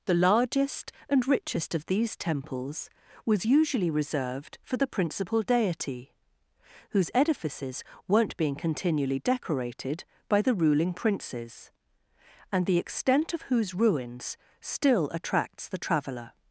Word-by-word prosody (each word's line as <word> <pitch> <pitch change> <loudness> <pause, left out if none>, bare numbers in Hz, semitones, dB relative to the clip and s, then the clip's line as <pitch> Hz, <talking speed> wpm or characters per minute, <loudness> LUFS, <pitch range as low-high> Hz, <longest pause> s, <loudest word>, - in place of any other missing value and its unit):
The 185 - +2
largest 235 +10 +3 0.2
and 265 -3 +3
richest 255 - 0
of 160 -1 -3
these 215 +4 0
temples 140 -3 -4 0.4
was 215 -4 +2
usually 260 - +4
reserved 145 -3 -3
for 255 - -3
the 275 - +2
principal 195 - -1
deity, 175 - -1 0.8
whose 195 -5 +2
edifices 155 - 0 0.2
weren't 215 +2 +3
being 150 -4 0
continually 150 -4 0
decorated 145 - -2 0.2
by 205 -1 +5
the 255 +4 +3
ruling 165 -2 +3
princes, 135 - -4 0.8
and 185 -1 +2
the 180 -1 +3
extent 270 - +1
of 335 - -4
whose 225 -7 0
ruins 140 - 0 0.2
still 235 - +2
attracts 165 +1 -2
the 185 - -5
traveller. 135 -9 -2
180 Hz, 125 wpm, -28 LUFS, 145-230 Hz, 0.8 s, by